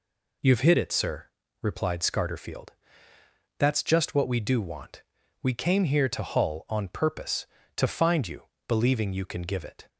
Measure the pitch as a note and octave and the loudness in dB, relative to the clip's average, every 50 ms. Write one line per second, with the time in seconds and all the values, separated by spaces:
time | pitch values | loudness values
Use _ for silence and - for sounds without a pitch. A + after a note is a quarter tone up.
0 | _ _ _ _ _ _ _ _ - C3+ B2+ A2 B2+ D#3+ F3 C#3 F#2+ - - - | _ _ _ _ _ _ _ _ 4 4 4 6 6 4 4 4 2 0 -2 -2
1 | - F2 D#2 D2+ - _ _ _ _ _ _ _ - G#2+ F#2+ - G#2+ F#2 F2 E2+ | -2 -2 -4 -6 -12 _ _ _ _ _ _ _ -4 -4 -2 0 -2 -2 0 0
2 | - - - - F2+ E2+ F2+ - - - D#2 - D#2 - _ _ _ _ - - | -2 -2 0 0 0 0 -4 -6 -8 -10 -10 -10 -12 -14 _ _ _ _ -20 -20
3 | - - - - _ _ _ _ _ _ _ _ D3 D3 D3 - - - D#3+ E3 | -20 -20 -20 -20 _ _ _ _ _ _ _ _ 0 2 2 0 2 2 2 2
4 | D#3 - - C#3+ C3+ B2+ B2 A#2+ G#2+ A2+ C3 A#2+ G2+ E2+ D#2 D2 - - - - | 2 2 0 0 2 2 0 -2 0 0 0 0 0 -4 -8 -10 -10 -14 -18 -20
5 | _ _ _ _ _ _ _ _ - C3+ B2 - - F3 F#3 G3+ G3 C#3 C#3+ D3 | _ _ _ _ _ _ _ _ -4 -4 -4 -2 0 0 2 2 2 2 2 2
6 | C#3 B2+ - - F#2+ - - C3 G#2 D#2+ D#2 D#2+ - - A2 G#2+ G2+ F#2 - - | 2 0 -2 -4 -6 -2 0 0 0 0 -2 -6 -6 -4 -4 -4 -4 -4 -4 -2
7 | D#3 D#3 - - - - - - - _ _ _ _ _ _ - C3+ B2 - - | -2 -2 -2 -4 -8 -6 -8 -8 -8 _ _ _ _ _ _ -2 -2 -2 2 2
8 | E3 E3 F3 D#3+ A#2+ F2+ D2 - - _ _ _ _ - A#2 A2 A2+ B2+ C3 A2 | 2 2 4 2 0 -2 -6 -12 -14 _ _ _ _ -2 0 2 2 2 2 2
9 | G#2+ G2 F#2+ F#2+ F#2+ _ - F2 F2 E2+ G2 F2+ E2 - - - - _ _ | 0 -2 -2 -4 -4 _ -6 -6 -4 -2 -4 -4 -4 -8 -16 -18 -20 _ _